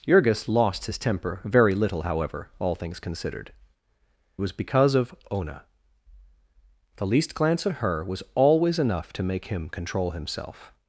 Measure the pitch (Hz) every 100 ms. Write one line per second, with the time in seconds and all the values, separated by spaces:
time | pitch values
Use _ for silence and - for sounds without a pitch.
0 | - 185 120 107 - 113 110 92 - -
1 | 123 95 90 98 104 123 110 95 104 85
2 | 82 80 78 76 - - 92 82 85 87
3 | - 82 - 53 50 - - _ _ _
4 | _ _ _ - 98 - 98 131 139 135
5 | 123 - - 101 80 69 _ _ _ _
6 | _ - - _ _ _ _ _ _ -
7 | 98 127 - - 156 165 202 165 104 80
8 | 90 95 - - 139 160 170 170 131 87
9 | - - 92 92 - 95 82 - 85 98
10 | 90 82 76 - - - - _